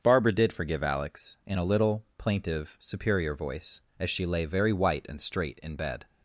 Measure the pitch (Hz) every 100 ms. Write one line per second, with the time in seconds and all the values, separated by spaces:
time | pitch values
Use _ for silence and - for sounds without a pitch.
0 | 120 127 113 101 113 - 80 78 71 69
1 | 73 - - - - 95 87 104 107 107
2 | - - 110 101 92 78 76 - - 101
3 | 113 98 78 73 73 67 - - _ _
4 | 92 - 87 87 80 95 107 95 92 73
5 | - 73 - 95 78 - 82 73 73 60
6 | - _